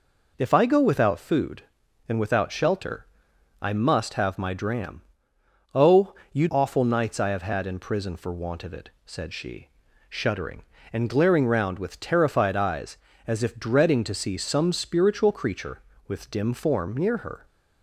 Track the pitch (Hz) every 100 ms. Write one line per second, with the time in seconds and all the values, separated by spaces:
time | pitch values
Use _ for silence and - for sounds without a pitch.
0 | _ _ _ _ 127 151 240 294 262 139
1 | 107 - - 160 80 - _ _ _ _
2 | - 113 104 113 95 - 156 190 - 57
3 | - _ _ _ _ _ 101 104 127 127
4 | - - 98 95 92 92 104 120 92 -
5 | _ _ _ _ _ _ _ 131 151 185
6 | 196 - - 135 165 135 139 143 123 117
7 | 113 - 101 98 92 101 92 92 - 104
8 | 95 85 90 87 87 85 87 - - _
9 | - - 80 - 62 60 - _ _ _
10 | _ - 120 101 80 - _ _ - 113
11 | 117 135 180 165 123 117 98 92 87 -
12 | - 170 151 - 101 98 98 80 - -
13 | _ _ - 113 117 110 117 127 160 127
14 | 107 98 - 92 - 143 175 170 - 170
15 | 196 202 208 208 113 90 73 64 _ -
16 | - 98 - 104 107 123 165 117 87 123
17 | 196 240 - - _ _ _ _